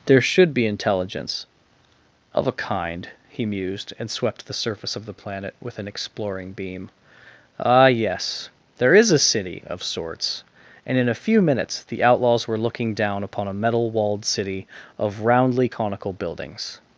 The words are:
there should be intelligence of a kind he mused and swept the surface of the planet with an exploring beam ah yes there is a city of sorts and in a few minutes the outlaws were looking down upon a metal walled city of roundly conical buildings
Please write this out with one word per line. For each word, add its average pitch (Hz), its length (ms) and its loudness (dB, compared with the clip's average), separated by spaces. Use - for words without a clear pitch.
there 135 140 8
should 175 320 4
be 123 120 0
intelligence 95 800 -2
of - 140 0
a 127 40 0
kind 87 580 -4
he - 160 -4
mused 98 540 -4
and 117 100 -6
swept - 380 -6
the 107 60 -12
surface - 420 -6
of 104 100 -10
the 104 80 -10
planet 98 460 -10
with - 180 -12
an 101 100 -8
exploring 95 680 -8
beam 92 360 -10
ah 127 260 8
yes 110 640 0
there 127 160 6
is 220 160 8
a 151 80 6
city 92 480 0
of - 160 -8
sorts - 600 -6
and 131 100 0
in 123 100 2
a 117 140 -2
few 220 180 4
minutes 143 440 2
the - 200 -4
outlaws 120 440 4
were 113 100 -2
looking 113 380 -2
down 101 280 -2
upon 101 240 -6
a 98 120 -6
metal 117 320 0
walled 104 340 -2
city 95 400 -4
of 107 240 -2
roundly 123 480 4
conical 104 460 -6
buildings 82 680 -10